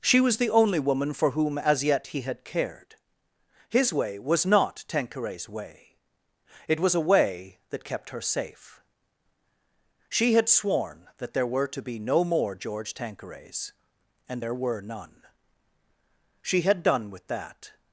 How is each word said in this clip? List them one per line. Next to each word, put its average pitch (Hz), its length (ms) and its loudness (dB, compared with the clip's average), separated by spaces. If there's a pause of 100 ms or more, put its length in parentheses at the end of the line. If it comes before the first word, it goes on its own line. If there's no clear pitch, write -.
She - 180 4
was 254 180 4
the 220 120 0
only 208 300 4
woman 139 340 0
for 143 180 2
whom 147 260 0
as 143 260 2
yet 143 240 2
he 143 140 -6
had 123 220 -6
cared. - 520 -6 (720)
His 254 240 2
way 110 260 -2
was 151 260 2
not 185 420 2
Tanqueray's 120 600 -6
way. 98 480 -12 (720)
It 160 120 2
was 170 160 2
a 170 40 4
way 110 600 2 (100)
that - 140 -8
kept - 260 -8
her 120 120 -10
safe. - 600 -6 (1300)
She 233 240 2
had 226 160 4
sworn 101 580 0 (120)
that 123 140 -8
there 127 140 2
were 131 200 -2
to 139 140 -8
be 117 180 -8
no 131 240 2
more 147 320 0
George 107 380 -8
Tanquerays; 90 800 -10 (560)
and 127 140 -6
there 117 140 -4
were 123 260 -2
none. 101 420 -12 (1200)
She 180 220 0
had 180 200 2
done 120 280 0
with 95 160 -16
that. - 460 -10 (200)